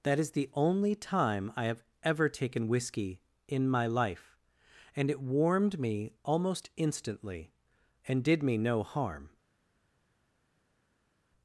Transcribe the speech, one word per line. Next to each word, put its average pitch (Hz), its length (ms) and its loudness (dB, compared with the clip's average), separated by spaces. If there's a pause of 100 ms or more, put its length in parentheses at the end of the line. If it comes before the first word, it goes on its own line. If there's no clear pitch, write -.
That 143 160 2
is 151 120 -2
the 139 220 -2
only 190 420 2
time 113 600 0
I 120 100 -2
have 113 180 -4 (200)
ever 160 240 2
taken 123 400 -2
whiskey 110 540 -2 (260)
in 131 220 0
my 123 160 2
life, 113 500 -2 (600)
and 139 160 0
it 135 100 -4
warmed 170 580 2
me 110 340 -2 (120)
almost 175 500 0
instantly, 107 800 -4 (540)
and 131 160 0
did 156 180 4
me 131 160 2
no 113 240 2
harm. 82 500 -4 (2250)